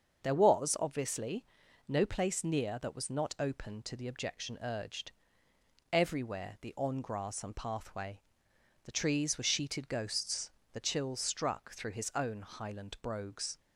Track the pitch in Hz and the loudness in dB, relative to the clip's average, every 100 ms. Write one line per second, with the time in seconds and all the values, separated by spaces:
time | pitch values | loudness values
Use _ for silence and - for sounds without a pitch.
0 | _ _ 135 143 202 101 147 - 156 147 | _ _ 2 8 8 8 4 2 2 0
1 | 131 - 113 202 - _ - - - 143 | -2 -2 -4 -4 -8 _ -20 -20 0 4
2 | 190 - 190 - 165 156 110 117 123 - | 4 4 2 2 2 2 2 -2 -4 -2
3 | - 135 151 - 143 131 - 107 - 123 | -2 0 -2 0 0 0 -6 -8 -8 -6
4 | 123 131 110 - 120 117 123 110 107 - | -6 -4 -6 -4 -8 -4 -4 -4 -4 -8
5 | - - _ _ _ _ _ _ _ 170 | -10 -16 _ _ _ _ _ _ _ 4
6 | 175 151 117 95 95 101 117 - 135 131 | 4 2 -2 -4 -6 -8 -10 -2 -2 0
7 | 123 107 101 - 98 - 117 110 - 104 | -2 -2 -2 -4 -6 -6 -4 -4 -6 -6
8 | 98 98 _ _ _ _ _ _ - - | -6 -8 _ _ _ _ _ _ -6 0
9 | 160 147 151 147 123 - 143 - - 123 | 2 4 2 2 2 2 0 -4 -2 -2
10 | 110 - - - - _ _ 113 - 156 | 0 -2 -2 -4 -6 _ _ -4 0 0
11 | 135 127 - - 147 92 - - 113 101 | 0 0 -2 2 0 0 -8 -8 -6 -4
12 | 107 139 127 107 98 - 110 101 98 - | -2 0 0 -2 -10 -8 -6 -6 -8 -8
13 | 120 107 101 101 - - _ | -4 -4 -4 -6 -6 -8 _